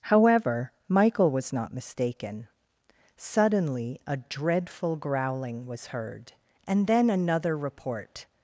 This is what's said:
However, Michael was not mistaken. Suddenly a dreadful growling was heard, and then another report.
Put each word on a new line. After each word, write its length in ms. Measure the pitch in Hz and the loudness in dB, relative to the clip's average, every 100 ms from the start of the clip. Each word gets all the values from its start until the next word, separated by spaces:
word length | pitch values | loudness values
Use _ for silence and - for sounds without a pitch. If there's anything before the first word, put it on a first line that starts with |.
However, 640 | - 214 226 233 139 117 123 _ - | 4 6 6 4 2 -2 -6 _ 0
Michael 420 | 190 220 220 175 | 4 4 4 2
was 240 | 131 - | 2 -2
not 220 | 131 110 | -6 -6
mistaken. 720 | 123 - - 123 - 101 107 113 _ _ _ _ _ _ | -10 -12 -4 -4 -4 -10 -10 -14 _ _ _ _ _ _
Suddenly 840 | _ - 220 214 202 160 127 117 139 - | _ -4 2 2 2 0 -2 -6 -10 -6
a 100 | 143 | -8
dreadful 800 | - 139 156 175 175 - 170 156 | -6 -4 0 0 -2 -6 -4 -4
growling 680 | 143 135 131 131 127 117 123 | -4 -2 -2 -4 -6 -8 -10
was 220 | 120 - | -12 -8
heard, 440 | 123 110 110 120 _ _ _ - | -8 -8 -12 -18 _ _ _ -2
and 220 | 196 202 | 0 4
then 220 | 226 240 | 4 4
another 480 | 190 175 165 165 156 | 2 2 0 0 -2
report. 680 | 143 - 135 113 92 - - _ | -6 -6 -8 -8 -10 -20 -20 _